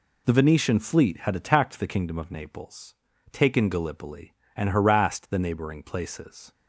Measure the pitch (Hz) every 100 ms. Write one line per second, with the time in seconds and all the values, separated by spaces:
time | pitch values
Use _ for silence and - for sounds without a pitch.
0 | _ _ - 120 139 160 - 107 - 165
1 | 113 - - 92 - 151 131 - 98 98
2 | 85 82 82 80 76 - - - - _
3 | _ _ _ - 139 127 104 87 80 76
4 | 76 76 - _ _ - 101 101 104 107
5 | 95 - _ 98 90 82 78 76 - 92
6 | 82 - - - - _